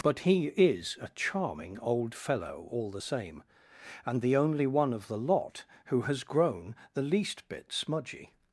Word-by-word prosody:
But 150 0 +3
he 180 -3 +4
is 145 - +4
a - - -10
charming 90 +5 -3
old 120 -1 -1
fellow - - -4
all 115 -3 -3
the 100 0 -9
same, - - -5 0.6
and 120 0 -1
the 125 +2 +4
only 145 0 +4
one 140 0 +3
of 110 -2 -7
the 110 -2 -4
lot 115 - 0 0.2
who 125 -2 +2
has 140 0 -1
grown 115 - +1 0.2
the 140 - 0
least 190 +8 0
bit - - -12
smudgy. - - -3
130 Hz, 170 wpm, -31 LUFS, 115-150 Hz, 0.6 s, he